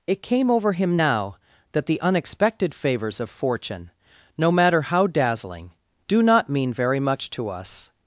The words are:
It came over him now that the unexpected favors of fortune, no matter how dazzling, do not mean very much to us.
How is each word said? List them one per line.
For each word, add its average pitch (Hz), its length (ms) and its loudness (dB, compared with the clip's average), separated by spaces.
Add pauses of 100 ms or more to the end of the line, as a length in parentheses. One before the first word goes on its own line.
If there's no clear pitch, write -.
It 190 160 -4
came 254 260 0
over 214 240 2
him 175 240 0
now 117 420 0 (360)
that 147 140 -2
the 160 140 0
unexpected 185 720 0
favors 110 460 -2
of 113 100 -6
fortune, 110 600 -4 (480)
no 165 140 2
matter 175 300 4
how 175 260 0
dazzling, 110 640 -2 (340)
do 220 160 2
not 226 260 4
mean 135 240 0
very 127 280 0
much 135 320 -2
to 113 180 -6
us. - 420 -12 (160)